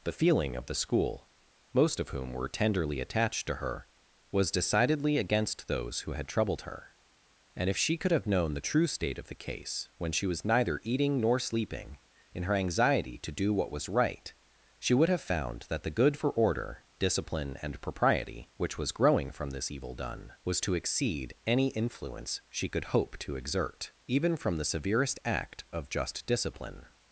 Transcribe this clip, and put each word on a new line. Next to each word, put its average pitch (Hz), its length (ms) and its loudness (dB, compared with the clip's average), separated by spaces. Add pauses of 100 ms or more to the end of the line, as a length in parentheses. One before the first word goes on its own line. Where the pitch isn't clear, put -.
The 82 80 0
feeling 85 440 4
of 62 100 -6
the 73 80 -6
school, 73 540 0 (460)
most 147 260 4
of 80 100 -4
whom 65 240 -4
were 64 160 -2
tenderly 85 500 0
attached - 460 -2
to 73 100 -2
her, 64 320 -6 (440)
was 98 180 4
decidedly 139 720 2
against 107 480 0
those 60 340 -2
who 78 120 -4
had 71 140 -4
troubled 101 360 0
her; - 320 -12 (600)
and 90 140 0
if 98 80 0
she 165 200 0
could 180 120 -2
have 147 160 2
known 87 300 4
the 71 60 -2
true 160 260 2
state 69 320 -2
of - 80 -12
the - 80 -10
case, - 540 -8 (100)
when 85 120 -2
she - 140 -2
was 90 180 -2
neither 107 400 2
eating 135 380 2
nor 117 160 4
sleeping, - 640 -4 (340)
in 90 100 -4
her 98 120 2
anxiety 98 640 2
to - 120 -8
do 98 220 0
what 95 160 2
was 73 200 -6
right, 110 440 0 (460)
she - 160 4
would 156 140 6
have 180 120 2
found 65 480 -4
that 78 140 -4
the 80 80 -2
good 135 260 4
for - 140 0
order, 69 560 0 (120)
discipline, 78 640 -2
and 73 200 -6
propriety, 58 720 0
which - 220 -2
was 73 160 -4
growing 110 380 4
from 71 180 -6
this 67 200 -6
evil 65 260 -8
done, 57 400 -8 (100)
was 90 160 0
to 92 160 2
exceed 80 580 -2 (100)
any 131 260 2
influence 113 800 -4
she - 200 -4
could - 280 -2
hope - 220 0
to - 160 -6
exert, 67 560 -4 (160)
even 151 300 0
from 92 220 0
the 76 60 -2
severest 101 600 0
act - 480 -4
of 78 180 -6
just - 380 -4
discipline. - 580 -4 (260)